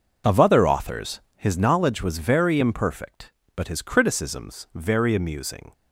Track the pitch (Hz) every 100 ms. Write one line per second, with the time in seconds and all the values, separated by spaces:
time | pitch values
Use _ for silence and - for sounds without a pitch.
0 | _ _ 113 98 196 156 82 69 - 58
1 | 50 - _ _ 107 87 107 175 165 104
2 | 92 82 78 147 175 151 123 - 101 -
3 | - _ - _ _ - 87 82 - -
4 | 247 - 71 67 57 - - 92 82 113
5 | 117 104 85 73 64 - 50 _ _